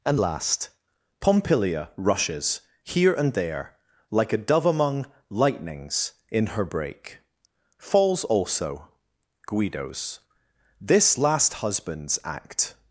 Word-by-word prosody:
And - - +2
last, - - 0 0.5
Pompilia 105 - +2
rushes 100 +1 0 0.2
here 180 +1 +4
and 145 -4 0
there 80 -7 -5 0.3
Like 110 0 +1
a - - +4
dove 150 +10 +2
among 145 -5 +1 0.2
lightnings 85 - -1 0.2
in 110 -1 +1
her 105 -3 -2
brake, 85 - -8 0.6
Falls 195 -2 +3
also: 100 -5 -1 0.6
Guido's, 105 -2 -4 0.6
this 135 - +6
last 150 +1 +4
husband's 85 -8 -2
act. - - -3
110 Hz, 100 wpm, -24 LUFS, 95-155 Hz, 0.6 s, this